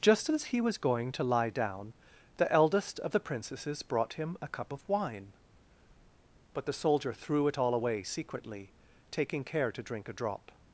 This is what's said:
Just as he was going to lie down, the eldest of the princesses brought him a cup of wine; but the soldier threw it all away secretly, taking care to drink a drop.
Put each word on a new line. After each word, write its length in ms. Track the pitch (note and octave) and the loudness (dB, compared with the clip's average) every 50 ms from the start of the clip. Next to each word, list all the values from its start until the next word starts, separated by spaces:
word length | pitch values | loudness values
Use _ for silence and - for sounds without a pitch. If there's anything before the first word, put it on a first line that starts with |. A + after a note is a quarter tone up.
Just 280 | - G#3+ A3 - - - | 8 6 6 6 4 0
as 160 | D#4 D4+ - | 0 0 0
he 140 | - - A#3+ | -2 0 2
was 200 | A#3 A#3 - - | 2 0 0 2
going 320 | - C3+ B2 A#2 A#2+ B2+ | 2 2 2 4 0 -4
to 120 | B2+ - C#3+ | -2 -2 2
lie 280 | B2 B2 A#2+ A#2 A2+ | 4 4 4 2 2
down, 420 | G2+ C3+ A2+ G2+ F#2+ G2 G2+ A2 - - - - - - - - - | 0 0 -2 -2 -2 -6 -12 -12 -14 -18 -20 -20 -20 -20 -20 -20 0
the 140 | - F3 - | 0 2 4
eldest 480 | - D#3+ D#3 D#3+ G3 G3+ - - - - | 6 6 6 6 4 0 -2 -2 -10 -6
of 100 | - - | -6 0
the 80 | - G#3 | 0 0
princesses 640 | - - D3 A#2 G2+ - C#3 - - D3+ D3 - - | 0 0 -6 -6 -6 -8 -10 -8 -6 -6 -6 -6 -6
brought 300 | - B2+ A2+ A2+ A2 - | -2 0 0 0 0 -2
him 220 | - D#3 D#3+ F3 - | -6 -6 -6 -6 -8
a 60 | C#3+ | -8
cup 260 | C3+ - - A#2+ - | -8 -6 -8 -6 -8
of 160 | C#3+ C#3 - | -8 -10 -2
wine; 460 | - G3 G#3 G3+ C#3 A2 G2+ G2 G2+ - _ _ _ _ - _ _ - _ - - - - - - _ - _ _ - - - _ - | -2 0 0 0 -4 -6 -8 -12 -14 -20 _ _ _ _ -20 _ _ -20 _ -20 -20 -20 -20 -20 -20 _ -20 _ _ -20 -20 -20 _ -10
but 100 | C#3 - | -6 -6
the 80 | - | -4
soldier 400 | C3+ - - D#3+ D3 C#3 B2 C3 | -6 0 2 4 4 4 2 -4
threw 360 | G#2+ - - - D3 D3 C#3+ | -6 -6 -4 0 2 2 2
it 100 | D3 C#3+ | 2 2
all 160 | C#3+ B2+ B2 A#2+ | 2 2 2 2
away 280 | A#2 A2+ A#2+ A2+ G#2 | 2 2 0 -2 -2
secretly, 680 | F#2 - - E3 D3+ - - B2 - A2 G#2+ G2+ G2 - - - - - - - _ _ | -4 -6 -8 -8 -8 -8 -10 -10 -8 -8 -10 -10 -12 -14 -20 -20 -20 -20 -20 -20 _ _
taking 320 | - - D3 - - D3 C3 | -2 -2 -2 -2 -2 -6 -6
care 280 | - - D#3 C3+ A2+ | -2 0 0 0 0
to 100 | - - | -2 -6
drink 260 | A2 - A#2+ G#2+ G2 | -8 -6 -8 -8 -6
a 60 | - G#2 | -10 -8
drop. 380 | - A#2+ G#2+ G2 - - - - - - - | -4 -4 -4 -4 -4 -10 -18 -20 -20 -20 -20